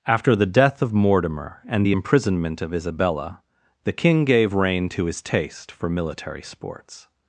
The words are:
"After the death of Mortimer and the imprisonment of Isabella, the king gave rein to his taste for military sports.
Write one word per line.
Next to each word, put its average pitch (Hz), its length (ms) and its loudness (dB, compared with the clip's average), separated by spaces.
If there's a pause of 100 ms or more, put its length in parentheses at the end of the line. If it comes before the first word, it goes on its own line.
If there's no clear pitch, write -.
"After 117 280 4
the 101 120 2
death 131 340 2
of 120 100 -2
Mortimer 90 760 0
and 101 180 0
the 101 80 2
imprisonment 92 720 0
of 85 140 -6
Isabella, 85 680 -4 (440)
the 101 80 -2
king 160 340 2
gave 113 280 2
rein 92 360 0
to 92 160 -4
his 85 180 -6
taste - 480 -6
for - 180 -8
military 80 540 -6
sports. - 640 -16 (220)